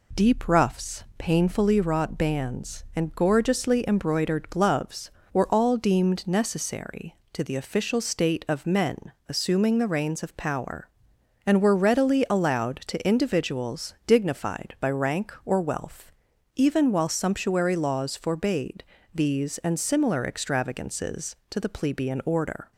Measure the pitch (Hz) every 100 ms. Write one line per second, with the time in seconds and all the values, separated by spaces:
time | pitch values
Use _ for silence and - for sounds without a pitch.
0 | _ - 214 247 - 170 120 - - -
1 | - - - 165 180 202 208 214 165 160
2 | 156 147 156 151 127 131 - - - -
3 | 160 - 175 220 226 254 - 247 226 202
4 | 160 156 156 156 - 170 196 139 - -
5 | - _ _ 185 190 214 240 240 208 185
6 | 185 185 - 185 226 165 - - - -
7 | 165 _ _ - 143 131 - 208 - 233
8 | 220 - 165 165 - 147 170 196 151 -
9 | - _ - - - 185 220 226 233 156
10 | 151 160 - - 156 139 - - - _
11 | _ _ _ _ - 196 208 196 196 240
12 | 269 269 - 202 165 123 117 139 - -
13 | 185 240 - 175 151 135 120 139 - _
14 | - 233 185 135 107 - - - 135 139
15 | 135 160 214 - - 190 156 - - -
16 | - _ _ _ _ - 277 320 277 185
17 | 160 - 185 202 - 185 175 180 147 135
18 | 139 - 165 165 202 170 127 - - -
19 | _ 160 147 139 143 - 170 165 - 294
20 | 285 143 - - - 135 127 - - -
21 | - - - - _ 208 202 - 151 135
22 | 131 131 - 165 156 - -